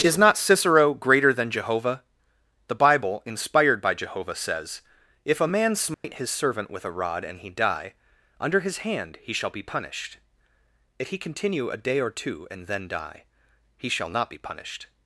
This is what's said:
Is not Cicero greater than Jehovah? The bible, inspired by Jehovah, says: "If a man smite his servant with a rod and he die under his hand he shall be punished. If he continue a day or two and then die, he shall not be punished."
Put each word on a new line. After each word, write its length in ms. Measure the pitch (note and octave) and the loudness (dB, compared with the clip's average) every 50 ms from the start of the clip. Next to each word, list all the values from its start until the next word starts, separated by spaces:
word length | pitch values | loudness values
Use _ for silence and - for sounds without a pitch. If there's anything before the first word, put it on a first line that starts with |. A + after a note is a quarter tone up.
| - | 4
Is 140 | E3+ D#3+ | 4 6
not 180 | F3 G#3 G#3+ - | 8 6 6 6
Cicero 600 | - - - G3 F#3 - F#3 D#3+ D#3 D3+ D3 C#3 | 4 4 4 4 6 6 6 6 8 6 6 2
greater 360 | A#2+ - B2+ C3 C#3 C#3 C#3 | 0 4 6 6 8 6 4
than 200 | B2 A#2+ A#2 A#2 | 4 4 0 -2
Jehovah? 500 | A2 A2 G2+ A2+ A2+ A2+ A#2 B2 B2+ C3 _ _ _ _ _ _ _ _ _ _ _ _ _ - | -2 -4 0 0 0 2 2 0 -2 -2 _ _ _ _ _ _ _ _ _ _ _ _ _ -8
The 40 | A#2+ | 2
bible, 460 | - C#3+ C#3+ D3 C3+ G#2+ F#2+ G2 - _ | 6 8 8 8 6 4 -2 -4 -4 _
inspired 580 | A#2 A2+ G#2 - - - D3+ D3+ C#3+ A#2+ G2+ | -10 -8 -8 -8 2 4 4 6 6 4 4
by 120 | G2 G2 F2+ | 2 0 0
Jehovah, 400 | F2 F#2 F2 - G2 F2+ F2+ E2+ | 0 -6 -6 -6 -6 -6 -6 -6
says: 480 | - - - E2+ D#2+ D#2 - - - _ _ _ _ _ _ _ _ _ | -6 -4 -4 -4 -4 -6 -10 -12 -14 _ _ _ _ _ _ _ _ _
"If 140 | C#3+ D3+ - | -2 0 0
a 80 | E3+ | 2
man 280 | D#3 F#3 G#3 A3 A3+ A3 | 0 2 0 0 0 0
smite 400 | G3+ - - D#3 _ - D3 - | 0 -2 -4 -6 _ -10 -14 -8
his 160 | - C3 - | -8 -6 -6
servant 400 | - - - C3+ A#2 G#2+ G2 - | -4 -2 -2 -2 -2 -2 -8 -8
with 140 | - F#2+ - | -10 -8 -8
a 40 | G2 | -8
rod 340 | E2+ F2+ F2+ F2 E2+ F2+ F#2 | -4 -4 -4 -2 -2 -4 -6
and 160 | E2 F2+ F#2 | -8 -12 -12
he 100 | G2+ G2 | -14 -12
die 420 | F2+ - A2+ G#2 F2 D#2 D#2 F#2+ _ _ _ _ _ _ _ _ _ _ | -4 0 0 0 0 -2 -8 -12 _ _ _ _ _ _ _ _ _ _
under 220 | - D3 F3 G3 | -4 0 0 0
his 180 | E3+ G3 F3+ - | 0 -2 -6 -6
hand 400 | - A3 G#3+ B2+ F2+ D#2+ - - | -6 -6 -4 -4 -6 -8 -12 -16
he 100 | - - | -10 -6
shall 200 | A2 - - G2 | -6 -4 -4 -4
be 100 | - G#2+ | -6 -8
punished. 560 | G2 - - C#3+ F#2 C#2 - - - - - - _ _ _ _ _ _ _ _ _ _ _ _ _ _ _ | -12 -6 -6 -6 -6 -6 -10 -12 -12 -12 -16 -20 _ _ _ _ _ _ _ _ _ _ _ _ _ _ _
If 120 | _ B2+ - | _ -6 -6
he 100 | G3 F#3 | -6 -8
continue 500 | - E3+ D3+ - - G3+ F#3+ D3 B2 - | -8 -8 -8 -4 -2 -2 0 0 -2 -4
a 80 | - | -6
day 220 | A2+ - B2+ C3 C#3+ | -4 -2 -2 0 0
or 100 | B2+ A2+ | 0 -2
two 380 | - - - - G2 D2+ E2+ - | -4 -6 -6 -6 -6 -8 -10 -14
and 160 | G2+ F#2+ F2+ | -14 -14 -6
then 220 | F#2 G2+ G2 F#2+ | -6 -6 -6 -4
die, 380 | F2+ F#2 E2 D#2 D#2 D#2 - _ _ _ _ _ _ _ _ _ _ _ | -6 -6 -8 -8 -8 -14 -18 _ _ _ _ _ _ _ _ _ _ _
he 120 | _ - B2 | _ -6 -4
shall 200 | - - F2 E2 | -4 -4 -4 -2
not 220 | F2+ A#2 A#2 - | -2 -2 -4 -4
be 80 | - D2+ | -6 -14
punished." 480 | - - D#2+ D#2 - - - - - _ _ _ _ | -12 -12 -12 -12 -12 -14 -14 -14 -16 _ _ _ _